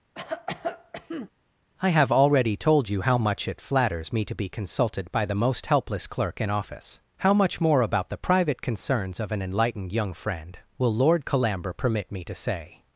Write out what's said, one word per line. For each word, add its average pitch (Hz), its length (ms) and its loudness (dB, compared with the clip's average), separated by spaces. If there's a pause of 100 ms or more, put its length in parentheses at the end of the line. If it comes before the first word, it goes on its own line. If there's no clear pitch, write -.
(1800)
I 185 80 2
have 151 220 4
already 131 460 4
told 147 320 2
you 98 140 0
how 127 160 2
much 107 280 0
it 95 140 -8
flatters 107 500 -2
me 110 140 0
to 104 100 -8
be 95 140 -4
consulted - 640 -2
by 107 160 0
the 98 80 -2
most 120 320 0
helpless 120 400 0
clerk 98 340 -4
in 104 80 0
office; - 520 -6 (180)
how 202 160 4
much 196 260 2
more 156 220 4
about 98 260 0
the - 80 -6
private 180 460 0
concerns 107 560 -2
of 104 120 -4
an 101 120 -2
enlightened 95 500 -2
young 101 220 -2
friend, 85 420 -6 (220)
will 120 140 2
Lord 143 320 2
Colambre 98 500 0
permit 110 360 -2
me 92 140 -8
to 101 80 -10
say? 87 480 -6 (160)